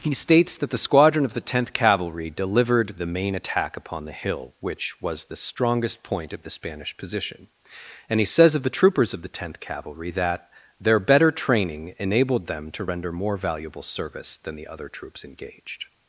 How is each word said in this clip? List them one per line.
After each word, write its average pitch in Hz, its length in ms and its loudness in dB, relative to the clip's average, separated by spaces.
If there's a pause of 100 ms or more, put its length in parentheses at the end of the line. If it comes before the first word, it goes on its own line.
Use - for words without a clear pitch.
He 147 140 -2
states 165 420 6
that 139 140 -4
the 127 80 2
squadron 147 460 6
of 107 100 -4
the - 120 -4
Tenth 123 260 -2
Cavalry 85 580 2
delivered 107 680 0
the 87 80 -4
main 92 300 -2
attack 87 420 -4
upon 78 280 -10
the 78 60 -10
hill, 76 480 -6
which - 400 -8
was 85 260 -4
the 123 100 -14
strongest 120 680 0
point 82 320 -6
of - 80 -12
the - 80 -14
Spanish - 480 -8
position; - 520 -10 (600)
and 110 100 2
he 107 60 4
says 160 300 6
of 135 80 -2
the 127 100 -2
troopers 185 400 4
of 85 80 -8
the 90 80 -12
Tenth 85 300 -8
Cavalry 76 500 -8
that 87 400 -2 (300)
"their 110 200 4
better 139 300 6
training 90 720 0
enabled 107 480 0
them 78 240 -6
to 98 140 -8
render 87 280 -4
more 98 240 -4
valuable 78 460 -6
service - 560 -6
than 78 180 -10
the 76 120 -14
other 78 200 -12
troops - 380 -12
engaged." - 580 -16 (240)